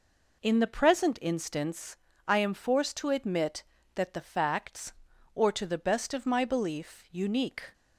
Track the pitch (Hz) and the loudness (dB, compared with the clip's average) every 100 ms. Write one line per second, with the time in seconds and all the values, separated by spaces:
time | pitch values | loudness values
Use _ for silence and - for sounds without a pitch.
0 | _ _ _ _ 220 226 226 - 294 349 | _ _ _ _ 2 2 2 4 4 6
1 | 349 - 170 170 - 151 151 170 - - | 2 0 -2 -4 -4 -4 -4 -6 -14 -18
2 | _ _ - 208 202 196 - 262 285 - | _ _ 0 2 2 -2 0 0 0 -4
3 | 285 277 214 180 156 - - _ _ - | -2 -2 0 0 0 -2 -16 _ _ -6
4 | 185 170 - 180 151 175 - - - - | -4 -6 -6 -2 0 -2 -6 -14 -14 -16
5 | - _ _ - 214 202 185 165 185 226 | -20 _ _ 0 2 2 -4 -2 0 0
6 | - 269 254 247 254 262 190 151 165 - | -2 -4 0 0 0 0 -2 -4 -10 -20
7 | - 175 196 240 240 - - _ _ | -12 -4 0 0 -2 -6 -16 _ _